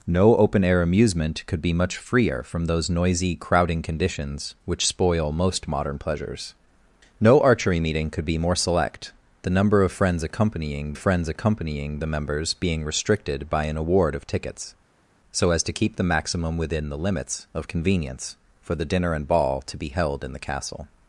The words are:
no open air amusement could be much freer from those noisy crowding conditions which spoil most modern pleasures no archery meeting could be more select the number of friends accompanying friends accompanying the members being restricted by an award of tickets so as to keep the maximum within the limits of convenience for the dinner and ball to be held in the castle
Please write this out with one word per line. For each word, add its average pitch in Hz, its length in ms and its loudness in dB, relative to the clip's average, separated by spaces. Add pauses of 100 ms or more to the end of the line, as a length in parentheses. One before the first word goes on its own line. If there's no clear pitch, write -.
no 95 300 6
open 104 260 4
air 90 180 4
amusement 85 640 2
could 82 160 -4
be 85 120 2
much 87 220 0
freer 85 460 0
from 85 240 -4
those 82 240 0
noisy 87 460 0
crowding 85 480 2
conditions 76 720 -4 (100)
which - 220 -2
spoil 85 440 0
most 90 360 -2
modern 71 320 -4
pleasures - 560 -8 (640)
no 117 200 8
archery 107 400 4
meeting 78 300 0
could 80 160 -6
be 80 140 0
more 85 160 2
select - 580 -2 (300)
the 90 100 0
number 101 300 6
of 90 80 2
friends 87 320 0
accompanying 73 720 -2
friends 87 320 0
accompanying 76 720 -2
the 78 80 -4
members 76 480 -4
being 80 280 -2
restricted 73 640 -2
by 78 180 0
an 78 120 -4
award 80 380 2
of - 100 -8
tickets - 480 -8 (580)
so 90 200 2
as 82 140 2
to - 80 -4
keep - 240 -2
the 90 140 0
maximum 82 460 -2
within 76 320 -4
the 71 80 -8
limits 82 560 -4
of 80 140 -6
convenience 82 680 -2 (260)
for 85 120 -4
the 78 100 -4
dinner 87 280 0
and 73 140 -4
ball 71 340 2
to - 160 -14
be 78 120 -8
held 71 340 -2
in 65 100 -10
the 67 60 -12
castle - 480 -8 (220)